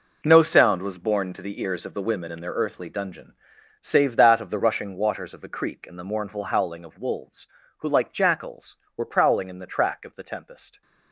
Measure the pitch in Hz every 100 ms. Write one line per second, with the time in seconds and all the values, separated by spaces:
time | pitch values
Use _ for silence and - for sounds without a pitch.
0 | _ _ 151 165 156 156 120 90 98 90
1 | 101 104 92 90 95 98 98 90 95 85
2 | 98 101 85 85 85 110 107 - 87 101
3 | 98 87 67 _ _ - _ _ - 147
4 | 143 120 120 113 95 101 110 - 101 92
5 | 107 98 90 85 95 - 120 69 - 87
6 | 92 107 101 104 98 113 90 85 85 92
7 | 123 92 65 - - _ _ _ 156 139
8 | 120 - 190 160 82 57 - - _ -
9 | 117 196 156 110 92 90 90 - 104 -
10 | - - - 98 82 69 - - _ _
11 | _